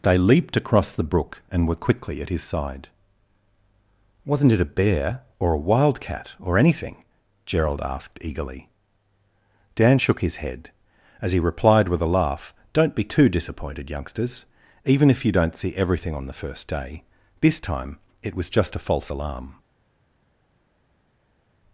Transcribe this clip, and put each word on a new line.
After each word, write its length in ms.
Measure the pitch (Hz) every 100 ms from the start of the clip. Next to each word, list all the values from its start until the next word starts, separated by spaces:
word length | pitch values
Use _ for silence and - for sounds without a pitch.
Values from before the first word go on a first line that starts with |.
They 140 | 98 90
leaped 400 | 92 151 - 117
across 360 | - 107 -
the 100 | -
brook 400 | 80 85 - - _
and 160 | 90 82
were 80 |
quickly 460 | 85 - - - 73
at 80 | 73
his 140 | 82
side. 440 | - 82 71 67 - _ _ _ _ _ _ _ _ _ _ _ _ _
"Wasn't 280 | - 143 135
it 80 | 107
a 120 | 80
bear, 500 | - 101 82 73 127 _ _
or 140 | 87
a 120 | 78
wildcat, 680 | 80 117 147 127 - 73 - -
or 180 | 90 90
anything?" 460 | 156 - - - _ _ _ _
Gerald 360 | - 87 78 73
asked 380 | 69 67 - -
eagerly. 480 | 82 71 69 67 - _ _ _ _ _ _ _ _ _ _
Dan 240 | - 113 135
shook 240 | - -
his 160 | 87 -
head, 340 | 71 64 - _ _ _ _ _
as 120 | 98
he 60 | 92
replied 500 | 85 - 113 110 92
with 120 | 87
a 120 | 82
laugh: 400 | 92 76 71 - _ _
"Don't 220 | 156 160
be 80 | -
too 260 | 104 - 135
disappointed, 600 | 87 - - 73 69 69
youngsters, 560 | 73 71 - 123 - - _ _ _
even 240 | - 135 143
if 160 | 123
you 60 | 110
don't 240 | 92 82
see 180 | - 95
everything 400 | 95 90 87 85
on 120 | 73 67
the 140 | -
first 260 | 71 - -
day. 360 | 76 65 80 _ _ _ _
This 180 | 160 -
time 400 | - 71 65 76 _ _
it 120 | 104
was 140 | 92 87
just 240 | - 92
a 100 | -
false 240 | - 76 -
alarm." 480 | 71 73 64 65 - _ _ _ _ _ _ _ _ _ _ _ _ _ _ _ _ _ _ _ _ _